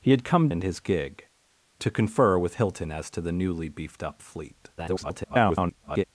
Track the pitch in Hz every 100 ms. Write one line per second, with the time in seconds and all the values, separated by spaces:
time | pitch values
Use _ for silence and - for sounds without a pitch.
0 | 123 131 - 170 156 87 95 85 - 90
1 | 69 - _ _ _ _ _ _ 123 -
2 | 107 - 117 92 87 - 104 - 85 78
3 | - - 85 87 92 85 80 73 78 -
4 | 78 - - 82 76 _ - - 82 92
5 | - - - 123 104 85 87 - - -
6 | -